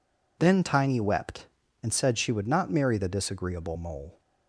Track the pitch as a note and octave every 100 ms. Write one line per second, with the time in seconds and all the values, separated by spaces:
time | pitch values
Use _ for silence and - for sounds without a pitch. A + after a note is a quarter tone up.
0 | _ _ _ _ E3 F#3+ F3 C#3+ C3+ B2
1 | G#2 F2 - - - _ _ _ A2+ -
2 | C3+ A2+ - A2 G2+ E3 - D#3+ C3+ A2
3 | F#2 G2 - F#2+ F2+ F2 E2 E2 E2+ C#2+
4 | E2 - _ _